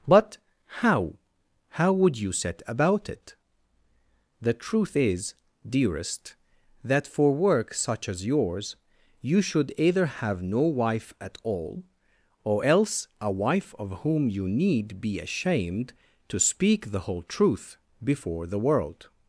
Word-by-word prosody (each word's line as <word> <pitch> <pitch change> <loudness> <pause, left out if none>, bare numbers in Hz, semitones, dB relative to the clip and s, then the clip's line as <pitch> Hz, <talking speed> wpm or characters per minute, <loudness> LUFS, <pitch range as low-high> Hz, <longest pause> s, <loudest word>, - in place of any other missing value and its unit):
"But 210 +3 +7 0.3
how, - - +1 0.5
how 180 +4 +3
would 185 -7 +4
you 100 -3 -4
set 90 -1 -3
about 175 - +2
it? - - -13 1.1
The 115 0 +2
truth 190 - -2
is, 100 -11 +1 0.3
dearest, 120 - -2 0.5
that 140 +4 +2
for 145 0 +3
work 170 - +2
such 115 -2 -2
as 95 -1 -6
yours 105 - -1 0.5
you 170 - +3
should 160 -8 0
either 180 +3 +4
have 105 - -4
no 100 +8 -1
wife 115 -8 0
at - - -12
all, 180 - -5 0.6
or 105 +1 0
else 205 +9 +3
a 105 -1 -2
wife 145 - 0
of 100 -2 -9
whom 150 -4 +2
you 100 -2 -4
need 105 - 0
be 105 -4 -3
ashamed 120 - -2 0.4
to - - -4
speak 200 - +4
the 100 -2 -3
whole 90 -2 -6
truth - - 0 0.3
before 90 -13 -3
the 100 +4 -4
world." 145 +6 0
125 Hz, 135 wpm, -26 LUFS, 100-170 Hz, 1.1 s, But